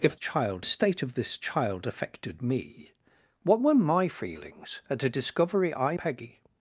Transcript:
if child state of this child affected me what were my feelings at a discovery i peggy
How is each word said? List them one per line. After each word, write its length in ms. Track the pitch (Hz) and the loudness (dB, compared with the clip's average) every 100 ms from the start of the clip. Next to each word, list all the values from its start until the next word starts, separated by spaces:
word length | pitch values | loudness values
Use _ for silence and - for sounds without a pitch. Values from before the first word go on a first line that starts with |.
if 160 | 151 | 2
child 520 | - - 160 110 92 | 0 -2 0 0 -2
state 380 | - - 208 180 | -4 2 2 2
of 140 | 131 | -4
this 200 | 127 - | -4 -6
child 520 | - - 160 113 92 117 | -6 -4 0 0 -2 -6
affected 560 | - - - - 82 | -6 -8 -6 -10 -4
me 480 | 123 127 73 - - _ _ _ _ _ | -2 -2 -6 -18 -20 _ _ _ _ _
what 180 | - 220 | 2 4
were 140 | 285 | 6
my 340 | 285 156 175 185 | 6 6 4 2
feelings 760 | - 98 78 - - - - _ | -2 -8 -8 -14 -16 -16 -16 _
at 160 | 127 | 0
a 60 | 135 | 0
discovery 640 | 131 127 - 170 202 180 | -2 -4 0 2 2 0
i 240 | 139 135 | 0 0
peggy 480 | 175 165 127 120 _ _ _ | 0 -4 -6 -12 _ _ _